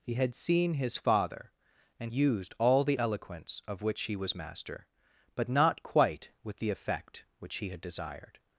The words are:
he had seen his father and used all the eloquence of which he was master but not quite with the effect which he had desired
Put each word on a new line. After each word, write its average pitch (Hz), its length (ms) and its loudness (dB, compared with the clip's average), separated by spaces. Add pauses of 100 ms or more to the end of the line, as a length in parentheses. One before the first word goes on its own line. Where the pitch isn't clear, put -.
he 120 140 -6
had 127 200 0
seen 175 400 2
his 135 220 2
father 101 540 0 (480)
and 117 120 -6
used 120 460 2
all 131 260 6
the 143 140 2
eloquence 104 720 -4
of 101 140 -6
which 107 220 0
he 104 120 -4
was 95 200 -2
master 82 500 -8 (500)
but 113 120 -2
not 143 360 2
quite 98 460 2 (140)
with 107 140 -8
the 107 120 0
effect - 540 -6 (140)
which - 200 -10
he 98 120 -6
had 90 100 -10
desired 82 600 -8 (180)